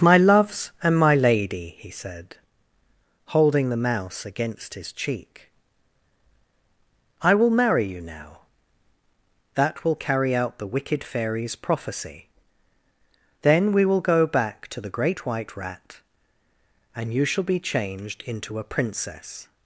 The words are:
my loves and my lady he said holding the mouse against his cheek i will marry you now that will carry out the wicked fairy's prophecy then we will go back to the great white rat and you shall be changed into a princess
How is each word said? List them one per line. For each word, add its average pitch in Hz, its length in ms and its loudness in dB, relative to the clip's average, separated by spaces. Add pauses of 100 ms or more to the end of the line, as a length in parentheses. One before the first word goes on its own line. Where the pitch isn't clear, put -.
my 175 140 8
loves 202 540 4 (100)
and 165 160 2
my 156 160 6
lady 101 640 2
he 90 140 -18
said 87 460 -14 (880)
holding 147 440 4
the 120 80 -2
mouse 117 480 -2
against 110 480 -6
his 92 180 -12
cheek - 600 -8 (1700)
i 180 140 4
will 233 160 4
marry 226 340 2
you 92 160 -8
now 78 380 -16 (1120)
that - 320 -2
will 165 100 2
carry 135 400 0
out 123 220 -2
the 107 80 -8
wicked 135 380 -4
fairy's 113 520 -4
prophecy - 720 -6 (1120)
then 175 300 4
we 196 120 4
will 190 160 2
go 165 240 2
back 120 440 -4
to - 120 -12
the 104 80 -10
great 143 380 -4
white 113 280 -6
rat 92 420 -14 (960)
and 113 180 -6
you 131 100 0
shall 160 200 -2
be 185 160 -2
changed 101 680 -6
into 110 320 -8
a 107 60 -6
princess - 840 -6 (160)